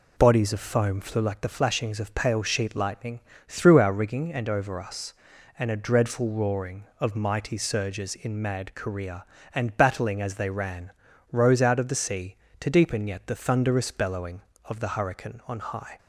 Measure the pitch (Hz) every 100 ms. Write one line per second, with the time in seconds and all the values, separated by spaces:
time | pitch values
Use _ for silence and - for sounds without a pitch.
0 | _ _ 123 117 104 101 - 120 104 98
1 | - 117 107 101 117 - 131 - 113 107
2 | 104 - 127 110 104 - 110 107 101 98
3 | 120 120 _ - _ - 175 156 101 98
4 | 107 123 165 131 110 104 98 90 - -
5 | - _ _ - - - 120 110 104 120
6 | 117 - 117 110 101 98 92 95 - _
7 | 127 107 104 107 - 107 - 110 98 95
8 | 98 - 117 107 107 95 98 - 117 101
9 | 95 87 - - - 139 120 - 131 -
10 | 113 101 101 98 101 98 95 90 90 _
11 | _ _ _ 120 123 127 123 123 127 139
12 | - 98 92 _ _ _ - 175 165 113
13 | 104 92 - 117 - 127 127 127 - -
14 | 95 92 87 90 _ _ - 110 107 110
15 | 95 90 110 120 - 117 - 110 - -